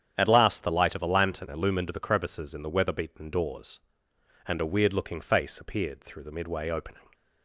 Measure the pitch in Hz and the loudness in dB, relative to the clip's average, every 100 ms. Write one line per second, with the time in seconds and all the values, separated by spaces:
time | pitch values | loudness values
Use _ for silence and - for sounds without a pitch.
0 | _ - 98 117 110 - 87 85 87 92 | _ 0 6 8 8 4 -2 2 2 0
1 | 87 95 95 90 87 73 98 92 87 82 | 2 2 2 -2 -10 -2 0 0 -2 -6
2 | - 104 85 - 73 76 78 87 92 85 | 0 0 0 -6 -10 -8 -2 0 2 -2
3 | 80 - 78 87 78 65 - - _ _ | -8 -10 -4 -2 -2 -6 -14 -18 _ _
4 | _ _ _ _ - 82 80 98 104 95 | _ _ _ _ -6 -2 0 2 2 2
5 | - 82 - 101 73 - - 107 82 67 | -4 -10 0 0 0 -10 -6 -4 -4 -6
6 | - 80 73 80 82 82 80 80 - - | -16 -14 -10 -8 -6 -4 -2 -4 -6 -20
7 | - _ _ _ | -20 _ _ _